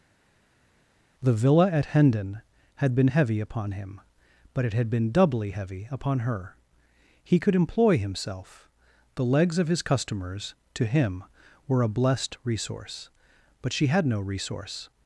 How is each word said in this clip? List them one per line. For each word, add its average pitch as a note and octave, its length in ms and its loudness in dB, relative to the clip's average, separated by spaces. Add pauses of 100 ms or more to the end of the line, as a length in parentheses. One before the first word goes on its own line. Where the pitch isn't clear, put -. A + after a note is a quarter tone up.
(1200)
The B2+ 100 4
villa D3 380 6
at D3+ 160 0
Hendon A2 560 2 (320)
had C3+ 180 0
been C3 140 4
heavy B2 340 2
upon G#2+ 320 -6
him, G2 300 -12 (520)
but B2+ 120 -2
it A2 80 -2
had A2+ 180 0
been A2+ 220 0
doubly B2 380 2
heavy F#2+ 420 -10
upon C3+ 300 -4
her. A2 340 -6 (680)
He F3+ 160 2
could F#3 160 2
employ F#3+ 440 4
himself. F#2+ 680 -8 (480)
The C3 100 -2
legs D#3+ 340 2
of E3+ 80 0
his E3 160 -2
customers, G2+ 720 -4 (180)
to B2 140 -2
him, G#2 360 0 (440)
were B2+ 140 2
a A2+ 80 0
blessed B2 560 -2
resource. - 640 -8 (520)
But - 120 -6
she D3 140 0
had E3+ 180 2
no A2 140 0
resource. G2 680 -8 (180)